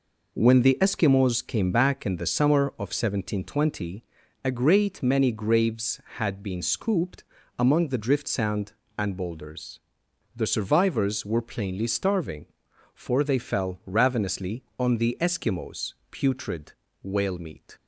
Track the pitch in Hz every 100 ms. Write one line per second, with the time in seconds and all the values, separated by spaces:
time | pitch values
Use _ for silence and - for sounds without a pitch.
0 | _ _ _ - 120 127 127 131 190 -
1 | 151 131 131 120 - 113 92 110 135 135
2 | 104 87 85 - 147 143 139 - 101 -
3 | 110 101 - 98 87 139 156 - 85 98
4 | _ _ _ _ 131 123 131 202 208 -
5 | 127 139 135 110 107 113 113 113 - -
6 | - - 107 98 98 90 87 - - 202
7 | 180 - _ _ _ - 123 160 156 127
8 | 110 143 - - 110 107 104 _ _ -
9 | 104 92 90 80 76 80 - - _ _
10 | _ _ _ 113 110 117 98 156 196 131
11 | 101 104 104 113 117 - 98 92 117 -
12 | 190 202 110 76 76 _ _ _ _ _
13 | - 127 139 135 - 107 95 92 - 98
14 | 127 123 95 - 92 120 _ - 127 117
15 | 117 120 175 - - 92 71 87 - -
16 | _ - 135 131 - 85 76 _ _ _
17 | 95 101 98 90 80 - - -